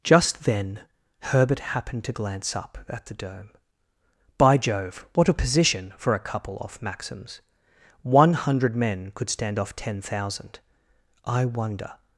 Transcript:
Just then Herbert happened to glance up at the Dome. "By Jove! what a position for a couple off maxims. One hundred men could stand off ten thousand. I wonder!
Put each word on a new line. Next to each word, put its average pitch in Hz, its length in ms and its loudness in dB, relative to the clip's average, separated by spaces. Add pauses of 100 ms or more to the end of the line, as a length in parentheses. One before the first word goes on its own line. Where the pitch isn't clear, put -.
Just - 420 4
then 101 360 -2 (400)
Herbert 131 380 2
happened - 460 -6
to 123 80 -6
glance 98 440 -6
up - 240 -10 (100)
at - 180 -12
the 107 80 -12
Dome. 98 360 -14 (880)
"By 139 200 8
Jove! 98 580 -4
what 170 140 6
a 180 60 4
position 123 640 0
for 117 180 0
a 95 60 -2
couple - 380 -8
off - 220 -12
maxims. - 600 -10 (640)
One 143 320 8
hundred 131 420 0
men 98 360 -2
could - 160 -8
stand 104 300 -4
off 98 160 -6
ten 104 260 -8
thousand. 101 600 -8 (640)
I 123 200 0
wonder! 110 540 -6 (180)